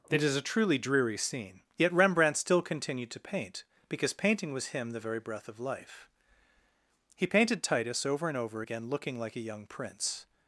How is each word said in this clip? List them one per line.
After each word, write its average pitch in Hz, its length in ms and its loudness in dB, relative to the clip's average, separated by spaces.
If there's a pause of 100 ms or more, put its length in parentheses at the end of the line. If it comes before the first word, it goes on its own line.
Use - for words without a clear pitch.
It 151 140 2
is 143 120 2
a 139 60 0
truly 196 360 2
dreary 120 400 2
scene, 95 440 -8 (160)
yet 175 160 4
Rembrandt 170 440 6
still 180 240 4
continued 131 500 -4
to - 80 -12
paint, 113 440 -10 (240)
because 160 260 -2
painting 196 380 0
was 131 160 -6
him 120 240 -6
the 117 80 -6
very 113 200 -4
breath 110 280 -8
of 110 120 -14
life. - 500 -8 (1040)
He 180 120 -2
painted 214 340 4
Titus 120 440 -2
over 143 220 0
and 147 100 -2
over 110 240 -6
again 113 300 -8
looking 135 300 -4
like 113 160 -6
a 123 60 -6
young 107 260 -10
prince. - 580 -8 (240)